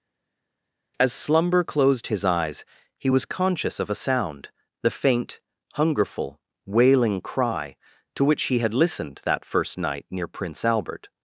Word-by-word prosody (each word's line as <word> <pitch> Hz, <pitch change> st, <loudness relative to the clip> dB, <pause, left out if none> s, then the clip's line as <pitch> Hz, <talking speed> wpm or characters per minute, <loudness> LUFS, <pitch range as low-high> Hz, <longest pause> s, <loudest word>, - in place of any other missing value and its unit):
As 125 Hz, 0 st, +4 dB
slumber 165 Hz, +6 st, +3 dB
closed 135 Hz, -6 st, +2 dB
his 105 Hz, -3 st, -2 dB
eyes 85 Hz, -5 st, 0 dB, 0.4 s
he 135 Hz, -, 0 dB
was 130 Hz, -1 st, +4 dB
conscious 185 Hz, -2 st, -1 dB
of -, -, -3 dB
a 105 Hz, -, -1 dB
sound 100 Hz, -, -2 dB, 0.3 s
the -, -, +3 dB
faint, 120 Hz, -3 st, 0 dB, 0.3 s
hungerful, 150 Hz, -8 st, -1 dB, 0.3 s
wailing 115 Hz, -2 st, +4 dB
cry -, -, -3 dB, 0.4 s
to 140 Hz, -, +2 dB
which 150 Hz, +1 st, +3 dB
he 125 Hz, -2 st, +1 dB
had 115 Hz, -1 st, -1 dB
listened 125 Hz, -, 0 dB
that -, -, 0 dB
first -, -, -1 dB
night -, -, -3 dB
near 90 Hz, -2 st, -4 dB
Prince 90 Hz, +2 st, -8 dB
Albert. 115 Hz, -5 st, -1 dB
125 Hz, 145 wpm, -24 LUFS, 100-140 Hz, 0.4 s, As